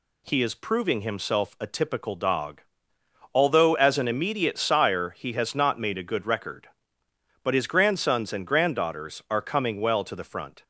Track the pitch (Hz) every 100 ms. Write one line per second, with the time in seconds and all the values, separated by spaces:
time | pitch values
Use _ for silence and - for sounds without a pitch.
0 | _ _ - 139 120 - - 226 190 120
1 | 107 101 - 107 101 _ 107 - 160 127
2 | - 92 98 85 73 71 _ _ _ _
3 | _ _ - 127 139 156 165 156 139 143
4 | 123 123 185 214 160 - - 151 127 92
5 | 87 - 127 120 113 139 143 120 110 95
6 | 90 107 101 113 - 67 - _ _ _
7 | _ _ _ _ 131 131 123 175 202 196
8 | - 120 107 104 90 147 175 107 82 76
9 | 78 - _ 107 - 147 123 101 113 110
10 | 95 90 85 92 73 -